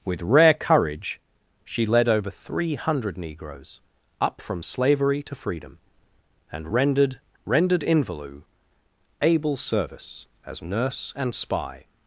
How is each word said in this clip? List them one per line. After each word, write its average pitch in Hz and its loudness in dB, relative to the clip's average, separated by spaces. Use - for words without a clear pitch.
With 90 -4
rare 147 6
courage, 87 0
she - -2
led 117 4
over 104 0
three 160 -4
hundred 120 -4
Negroes 78 -12
up - -2
from 87 -6
slavery 139 0
to - -10
freedom, 71 -8
and 80 -6
rendered 135 2
rendered 170 2
invalu 76 0
able 151 2
service - -4
as 67 -10
nurse 110 -4
and 127 -4
spy. 69 -6